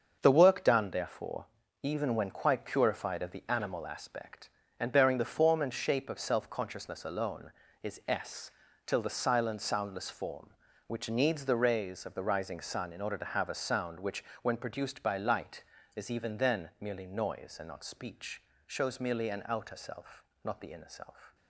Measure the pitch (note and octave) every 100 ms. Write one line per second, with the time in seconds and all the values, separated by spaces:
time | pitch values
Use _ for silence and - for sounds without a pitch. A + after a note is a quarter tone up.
0 | _ _ C#3+ C#3 F#3 F#3 - A#2 G2+ F2+
1 | E2+ - G1+ G1+ - _ _ _ C#3 D3+
2 | C#3+ A2+ G2 - D#3 C3 - C#3 A#2+ F#2+
3 | G2 F2 F2 G2 - A#2+ G#2 F2 D2+ D2+
4 | - - - - - _ _ _ A#2+ C3+
5 | C3 B2+ A2+ - D#3+ D#3+ C#3 - - C#3
6 | C3+ G2+ - A2+ - - A2 G2+ - F2
7 | D#2 F2+ A2 E2+ D2+ _ _ _ G#2+ -
8 | - B2 - - - _ _ _ - B2+
9 | G#2+ - C#3 A#2+ A2+ G#2+ - G#2+ G2+ F#2+
10 | - - F2+ D2 - _ _ _ - A#2
11 | - A2+ D3+ D3+ C3+ A#2 A#2+ A2+ F#2+ F#2
12 | F#2 G2 G2 G2 G2 F2 - G#2+ F2+ E2+
13 | G#2 G2 - G#2 F2+ D#2+ - A#2 F2 E2+
14 | G2 - - - B2 A#2 B2 C#3 C3+ -
15 | G#2+ G2 G#2+ A2 - - - - _ -
16 | G2 A#2 A2+ G#2+ C3 G#2+ E2 _ G#2 G2
17 | F#2 G2+ G#2 B1+ - - D#2+ D2 - -
18 | A#2 - - - _ _ _ - C3 -
19 | B2+ A#2 A2+ G2+ G2 A2+ - - - -
20 | - - _ _ - - E2 D#2+ - -
21 | - - - _